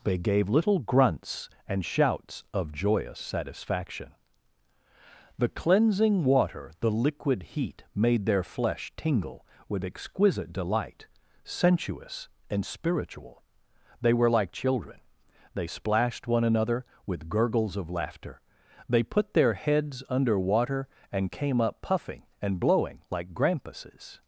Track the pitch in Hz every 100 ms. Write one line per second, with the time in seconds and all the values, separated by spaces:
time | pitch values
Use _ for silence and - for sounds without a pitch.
0 | 107 92 90 101 98 127 190 196 107 127
1 | 123 76 - - - - - 98 90 -
2 | 139 90 - - - 101 80 73 101 104
3 | 60 - - 85 73 - - 92 92 -
4 | 71 _ _ _ _ _ _ _ _ _
5 | - - - - 120 - 160 196 226 196
6 | 214 196 135 135 90 76 71 - 117 107
7 | 131 - 143 113 87 156 117 - - -
8 | 120 120 101 98 90 - 117 82 - -
9 | 160 190 165 127 _ - - 101 92 -
10 | - - 202 107 80 82 87 107 71 _
11 | - _ _ _ - - 180 180 - 73
12 | - - - _ - 101 95 - 165 175
13 | - - 64 - _ _ _ _ _ -
14 | 120 117 120 117 98 - 131 127 - -
15 | _ _ _ _ - 98 85 - 107 107
16 | 120 - - 117 117 113 110 120 - _
17 | - 85 82 107 120 110 110 90 82 87
18 | 73 - - - _ _ _ - - 120
19 | - 208 208 175 127 110 - 147 151 127
20 | - 131 127 101 92 107 120 139 139 _
21 | - 98 95 - 143 123 113 - - 185
22 | - 76 _ _ 101 92 123 185 82 -
23 | _ 90 90 82 147 170 - - - _
24 | - -